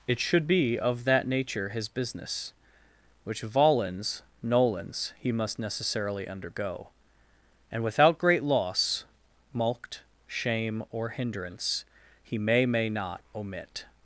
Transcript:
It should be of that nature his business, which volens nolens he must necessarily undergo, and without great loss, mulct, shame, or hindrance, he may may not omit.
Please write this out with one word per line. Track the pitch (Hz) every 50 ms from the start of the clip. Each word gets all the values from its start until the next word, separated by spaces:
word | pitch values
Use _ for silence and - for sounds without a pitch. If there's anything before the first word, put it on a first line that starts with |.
| _
It | - 120 -
should | - - - 170 156
be | 151 185 185 143 117 117 -
of | - 123 123 120 120
that | 131 131 131 -
nature | 127 131 131 127 - - 107 98 98
his | 107 117 107
business, | - _ 135 127 110 - - - - - - - - _ _ _ _ _ _ _ _ _ _ _ _ _ _ _
which | - 110 - -
volens | 110 110 135 147 156 147 120 101 90 90 92 104 - - - - _ _ _ -
nolens | 117 120 123 127 120 101 87 - - - - - - - -
he | - 127
must | 113 113 110 107 - -
necessarily | 113 107 - - 107 - - 113 104 101 101 98 98
undergo, | - 95 95 92 90 - - 101 95 87 - - - _ _ _ _ _ _ - _ _ _ _ _ _ _ _ _
and | - 113 113
without | 113 107 - 147 165 165
great | - - 175 175 143 127
loss, | 143 139 120 95 90 92 - - - - - - _ _ _ _ _ _ _ _ _ -
mulct, | 120 113 117 123 - - - - - - _ _ _ _
shame, | - - - - 123 117 113 113 110 107 110 - _
or | - 113 113 113
hindrance, | - - 123 120 104 101 90 90 92 - - - - - - _ _ - - - - _ _
he | - 120 110
may | 107 110 117 123 127
may | 123 120 113 113 110
not | 107 107 98 90 87 - _ _ -
omit. | 110 104 98 95 87 76 _ _ - - - _ _ _